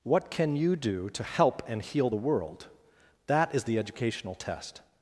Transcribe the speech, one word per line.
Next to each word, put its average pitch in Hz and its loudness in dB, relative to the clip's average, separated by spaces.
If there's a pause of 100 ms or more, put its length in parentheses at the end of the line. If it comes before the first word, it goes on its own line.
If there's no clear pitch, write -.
What 170 2
can 151 0
you 170 2
do 104 -2
to - -8
help - 4
and 110 -4
heal 127 0
the 110 2
world? 101 -2 (580)
That 156 2
is 123 2
the 113 2
educational 104 -4
test. - -8 (200)